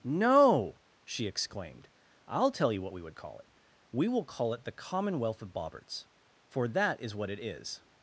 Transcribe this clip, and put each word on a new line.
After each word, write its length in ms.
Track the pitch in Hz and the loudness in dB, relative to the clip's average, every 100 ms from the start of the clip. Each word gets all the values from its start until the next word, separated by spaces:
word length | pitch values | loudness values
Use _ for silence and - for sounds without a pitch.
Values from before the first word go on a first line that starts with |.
No!" 760 | 127 160 233 277 277 156 87 - _ _ | -2 2 6 8 8 6 2 -6 _ _
she 240 | - - 104 | -10 -4 -4
exclaimed, 600 | - - 104 82 64 - _ _ _ - | -2 -6 -6 -10 -14 -20 _ _ _ -6
"I'll 240 | 131 262 | 0 0
tell 200 | - 139 | 4 2
you 80 | 101 | 2
what 120 | 92 | -4
we 100 | 92 | -8
would 140 | 82 | -10
call 240 | 76 78 55 | -12 -14 -14
it 100 | - _ _ _ _ | -20 _ _ _ _
we 160 | 117 202 | 0 2
will 180 | 247 | 2
call 280 | 156 - 117 | -2 -2 -2
it 120 | 120 | -2
the 60 | - | -8
'Commonwealth 720 | - - 185 202 165 113 110 | -12 -4 -2 0 0 0 -2
of 120 | 98 | -8
Bobberts,' 540 | 90 80 - - - - _ _ _ _ | -6 -6 -8 -12 -12 -12 _ _ _ _
for 200 | 131 120 | -2 0
that 320 | 147 202 139 | 2 0 0
is 140 | 117 | -6
what 160 | 104 101 | -4 -4
it 80 | 101 | -4
is. 420 | 110 85 - - _ _ | -6 -8 -12 -14 _ _